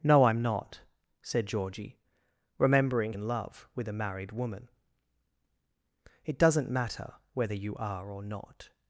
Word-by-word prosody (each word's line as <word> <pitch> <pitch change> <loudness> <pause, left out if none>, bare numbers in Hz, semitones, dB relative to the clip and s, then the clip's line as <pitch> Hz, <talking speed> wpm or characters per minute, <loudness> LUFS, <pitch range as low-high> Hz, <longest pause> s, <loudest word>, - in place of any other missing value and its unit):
"No, 150 -2 +9
I'm 115 -1 +5
not," 110 -4 -2 0.4
said 120 -3 -1
Georgie, 95 -2 -5 0.6
remembering 130 -5 +4
in 105 +1 -6
love 120 -4 -5
with 120 -3 -5
a - - -4
married 100 -2 -5
woman. 120 0 -6 1.6
"It 150 -4 -5
doesn't 155 -4 +6
matter 125 -2 -3 0.2
whether 115 -5 -1
you 100 +1 -5
are 100 -2 -6
or 100 0 -9
not. 105 0 -11
110 Hz, 135 wpm, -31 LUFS, 100-125 Hz, 1.6 s, No